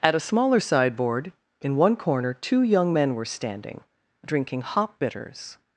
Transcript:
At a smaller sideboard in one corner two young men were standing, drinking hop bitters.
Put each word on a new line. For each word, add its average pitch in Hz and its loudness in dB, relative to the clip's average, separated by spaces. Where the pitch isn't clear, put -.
At 160 4
a 160 2
smaller 240 2
sideboard 127 0
in 139 -2
one 202 4
corner 127 -2
two 254 0
young 180 2
men 143 2
were 113 -6
standing, 104 -8
drinking 131 -2
hop - -2
bitters. - -8